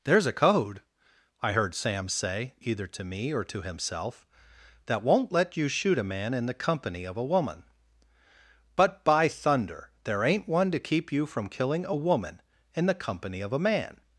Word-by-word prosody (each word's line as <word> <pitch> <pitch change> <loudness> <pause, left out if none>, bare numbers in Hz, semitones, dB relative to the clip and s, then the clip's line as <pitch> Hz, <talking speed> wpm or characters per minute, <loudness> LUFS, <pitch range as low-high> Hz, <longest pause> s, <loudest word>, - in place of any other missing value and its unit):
"There's 195 +9 +6
a - - 0
code," 105 - +3 0.6
I - - +1
heard 100 -6 +1
Sam 100 -4 -2
say, 105 +7 -2
either 110 -5 -4
to 95 - -10
me 100 +11 -5
or - - -1
to - - -8
himself, - - -6 0.6
"that - - -1
won't 250 -5 +4
let 175 +1 +2
you 155 -2 +2
shoot 185 +7 +2
a - - +1
man 100 +5 -4
in 125 -2 -1
the 125 - -2
company 130 - -3
of 90 +3 -9
a 120 - -2
woman; 185 +7 0 1.1
but, 195 +1 +4
by 155 0 +6
thunder, 140 - -1
there 100 -2 -1
ain't 195 +6 +3
one 180 +3 +3
to 155 - 0
keep 160 +3 -1
you 145 +1 +1
from 115 -9 -6
killing 145 - -1
a 190 - -2
woman 170 +4 0 0.3
in 165 +1 0
the 190 - +4
company 95 - -7
of 100 - -6
a 135 - 0
man!" 210 +1 0
140 Hz, 190 wpm, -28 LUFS, -, 1.1 s, There's